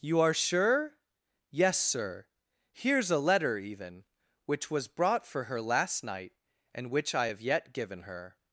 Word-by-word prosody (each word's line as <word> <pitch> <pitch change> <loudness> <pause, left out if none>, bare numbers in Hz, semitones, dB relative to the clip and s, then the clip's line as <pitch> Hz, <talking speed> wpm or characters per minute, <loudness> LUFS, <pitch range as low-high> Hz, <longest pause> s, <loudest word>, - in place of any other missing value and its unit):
"You 165 +3 +1
are 160 0 +5
sure?" 240 - +2 0.6
"Yes, 185 0 +4
sir; - - +1 0.5
here's 260 -7 +1
a 165 - +3
letter 175 - +2
even, 100 -2 -12 0.4
which 145 +2 -4
was 145 -6 -2
brought 185 - 0
for 135 -4 -6
her 120 -3 -5
last 115 +2 0
night 95 -2 -9 0.4
and 125 +1 -9
which 145 +2 -1
I 120 - +1
have 110 -2 -5
yet 130 +1 -1
given 100 -7 -8
her." 90 -1 -14
140 Hz, 160 wpm, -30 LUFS, -, 0.6 s, are